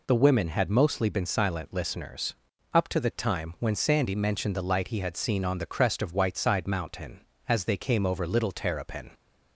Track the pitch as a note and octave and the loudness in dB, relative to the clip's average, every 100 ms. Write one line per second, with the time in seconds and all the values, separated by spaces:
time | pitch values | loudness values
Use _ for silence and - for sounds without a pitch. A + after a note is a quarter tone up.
0 | - A#2+ C#3 B2+ E2+ D#2 F2+ A2 D3+ - | 2 6 6 6 2 0 2 4 4 2
1 | A2 F#2+ F2+ - G2+ E2 D#2 F#2 E2 F2+ | 0 0 -2 0 0 -2 -4 -4 -4 -6
2 | C#2+ B1+ - - _ _ _ E3+ - D#3+ | -8 -8 -8 -10 _ _ _ 0 2 -2
3 | A2+ - A#2+ F2 D#2+ - A#2 G#2 - D3+ | -2 -2 -2 -2 -4 -4 -2 0 2 2
4 | A2+ G2+ G#2 G2+ G#2+ F#2 F2+ F#2 F#2 G#2+ | 2 0 0 0 -2 -2 0 0 0 -4
5 | F#2 - - G2+ F#2 F#2 F2+ - B2 - | -4 -4 -2 0 0 -2 -4 0 0 0
6 | F#2+ F2 F#2+ - B2 G2+ F#2 G2 E2 - | -2 0 0 0 0 0 0 -4 -4 -10
7 | C#2+ - _ _ - A#2 G#2 G2+ - A2+ | -12 -14 _ _ -2 -2 0 -2 0 2
8 | G2 F#2 E2+ A2 G#2+ - F#2+ D#2 C#2 D2 | 2 0 0 0 0 -2 -4 -4 -6 -10
9 | C2 - _ _ _ | -12 -20 _ _ _